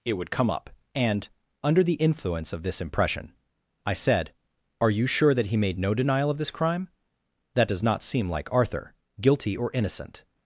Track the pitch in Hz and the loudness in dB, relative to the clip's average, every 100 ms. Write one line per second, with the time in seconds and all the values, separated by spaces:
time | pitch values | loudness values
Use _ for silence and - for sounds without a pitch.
0 | 120 98 85 - 120 82 - - _ 139 | -2 -4 -4 0 0 -2 -8 -20 _ -2
1 | 117 104 - _ _ _ 147 160 175 165 | 0 0 -4 _ _ _ 2 2 2 2
2 | 160 156 95 82 80 87 90 - 80 - | 2 2 -2 -4 -4 -4 -2 -2 -2 0
3 | 90 - - _ _ _ _ _ - 95 | 0 0 -10 _ _ _ _ _ -4 0
4 | - 104 82 _ _ _ _ _ 113 104 | 2 2 -2 _ _ _ _ _ 0 2
5 | 127 - 151 127 101 110 101 90 95 107 | 0 2 4 4 0 0 0 0 0 0
6 | 135 135 147 147 151 - 160 175 185 _ | 0 0 -2 -2 -4 -2 -2 -2 -8 _
7 | _ _ _ _ _ 123 107 92 110 104 | _ _ _ _ _ 0 2 2 0 2
8 | - 131 95 78 - 123 120 - - _ | 0 0 -2 -4 0 0 0 -2 -10 _
9 | _ - 123 139 107 95 120 127 101 - | _ 0 2 2 0 -2 -2 -2 0 -2
10 | - - _ _ | -6 -16 _ _